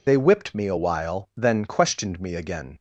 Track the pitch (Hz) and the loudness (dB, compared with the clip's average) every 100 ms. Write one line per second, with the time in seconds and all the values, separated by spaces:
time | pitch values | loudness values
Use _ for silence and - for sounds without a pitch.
0 | - 135 139 202 - 104 101 87 87 82 | 4 4 4 2 0 -4 -2 0 0 0
1 | 82 92 104 - 120 110 104 - 170 - | -2 -6 -8 0 2 2 0 2 2 0
2 | 101 87 92 85 82 85 65 80 | -6 -6 -6 -6 -6 -8 -10 -16